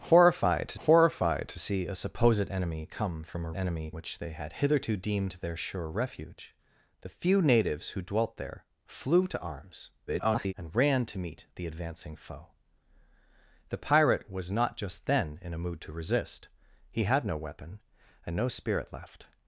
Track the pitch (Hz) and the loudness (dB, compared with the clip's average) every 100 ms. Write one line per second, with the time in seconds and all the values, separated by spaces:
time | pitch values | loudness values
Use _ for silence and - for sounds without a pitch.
0 | - 175 175 - 92 82 - - - 165 | 8 8 8 6 2 2 -2 -2 6 6
1 | 165 - 87 76 - - - 98 92 95 | 6 4 0 0 -4 -6 -2 -2 -2 -4
2 | 92 - 120 104 92 95 87 80 78 - | -6 4 6 6 0 0 -2 -4 -8 -4
3 | 104 80 78 - 82 90 92 82 78 80 | -4 -4 -8 -6 -4 -2 -2 -2 -4 -8
4 | - - 82 80 78 - 139 147 - 101 | -10 -8 -8 -8 -10 -2 0 2 0 -2
5 | 104 101 98 - 87 82 - 95 80 90 | -2 -2 -2 -4 -8 -6 -6 -6 -4 -4
6 | 127 - 78 - - _ _ _ _ _ | -4 -6 -14 -14 -20 _ _ _ _ _
7 | - _ 175 196 156 120 90 76 - 98 | -16 _ 2 4 6 6 4 0 -4 -4
8 | 87 104 113 - 73 - _ _ _ - | -2 0 0 -4 -10 -10 _ _ _ -10
9 | - 170 185 - 85 71 - - - _ | 2 2 2 -4 -6 -8 -12 -18 -18 _
10 | - 90 110 107 98 95 80 104 143 135 | -6 -2 0 0 -2 -4 -4 2 2 2
11 | 117 95 87 - - - 87 78 85 80 | 0 -4 -6 -8 -16 -8 -8 -6 -8 -8
12 | 85 76 - 71 82 _ _ _ _ - | -12 -12 -12 -14 -14 _ _ _ _ -20
13 | _ _ _ _ _ _ _ - - 151 | _ _ _ _ _ _ _ -8 2 4
14 | 143 110 - 95 87 104 120 - 95 - | 6 2 0 -6 -2 0 0 -2 -8 -6
15 | - 139 80 78 87 82 87 80 - 80 | 0 0 0 -6 -6 -4 -4 -6 -8 -8
16 | 82 117 - - - _ _ _ - - | -2 -2 -2 -10 -14 _ _ _ -8 -2
17 | 98 135 120 78 76 - 78 101 _ _ | 2 2 0 -4 -6 -10 -12 -14 _ _
18 | _ _ - 85 127 - - 95 - 67 | _ _ -4 -2 0 -2 -2 -2 -4 -12
19 | - - - _ | -14 -20 -20 _